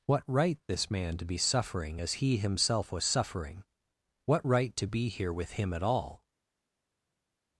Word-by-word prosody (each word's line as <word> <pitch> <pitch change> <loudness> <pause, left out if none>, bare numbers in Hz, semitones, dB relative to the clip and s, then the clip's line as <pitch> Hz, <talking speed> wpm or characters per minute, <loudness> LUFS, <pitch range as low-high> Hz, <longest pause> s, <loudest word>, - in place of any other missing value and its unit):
What 140 +1 +3
right 145 +4 +2
this 90 -2 -1
man 90 -5 -3
to 85 - -8
be 90 0 -4
suffering 80 -1 +1
as 85 -1 -1
he 135 -3 +2
himself 100 -3 +2
was - - -3
suffering, 95 +1 0 0.6
what 150 +5 +4
right 125 -3 +2
to 100 - -1
be 115 +4 -1
here 95 -5 -4
with 85 0 -5
him 100 -5 -2
at 85 +2 -5
all? 125 +4 -1
100 Hz, 165 wpm, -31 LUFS, 90-125 Hz, 0.6 s, what